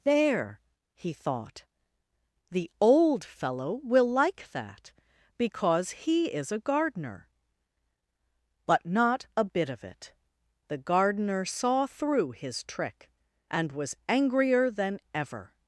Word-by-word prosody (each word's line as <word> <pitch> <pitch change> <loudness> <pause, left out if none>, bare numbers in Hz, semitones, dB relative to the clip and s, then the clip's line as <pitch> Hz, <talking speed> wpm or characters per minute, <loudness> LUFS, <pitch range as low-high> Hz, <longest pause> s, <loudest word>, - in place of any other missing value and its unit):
"There!" 280 - +3 0.4
he 175 -2 -7
thought, 130 -6 -7 0.9
"the 180 -2 -3
old 275 +4 +6
fellow 130 - -5
will 250 0 +5
like 280 +9 +1
that, - - -11 0.4
because 185 -7 +1
he 330 +1 0
is 145 -2 -5
a 215 - -2
Gardener." 215 - -2 1.4
But - - +3
not 235 +8 +2
a 220 - +4
bit 175 -6 -2
of 125 -5 -9
it! 95 -2 -16 0.5
The 150 - -5
Gardener 190 +5 +1
saw 260 +7 +1
through 285 - -1
his 125 -2 -7
trick, - - -8 0.4
and 165 -2 -1
was 140 -1 -6
angrier 260 0 +4
than 200 -3 -3 0.2
ever. 125 -9 -7
200 Hz, 120 wpm, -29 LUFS, -, 1.4 s, old